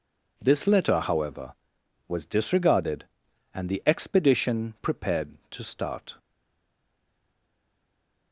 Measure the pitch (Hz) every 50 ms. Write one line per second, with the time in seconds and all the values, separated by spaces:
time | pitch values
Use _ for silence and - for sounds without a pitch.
0 | _ _ _ _ _ _ _ _ - 120 147 147 - 196 208 196 - - 95 85
1 | 82 - 87 80 76 73 69 69 67 64 - _ _ _ _ _ _ _ _ _
2 | _ _ 87 87 - _ - 107 - - - 185 175 170 123 95 82 80 76 71
3 | - _ _ _ _ _ _ _ _ _ _ 95 92 90 95 95 - 147 165 -
4 | - - - 190 156 143 131 - - 131 117 113 113 113 110 _ - - - _
5 | - 101 87 80 78 76 73 - _ _ - - 117 - - - 90 78 64 -
6 | _ - - _ _ _ _ _ _ _ _ _ _ _ _ _ _ _ _ _
7 | _ _ _ _ _ _ _ _ _ _ _ _ _ _ _ _ _ _ _ _
8 | _ _ _ _ _ _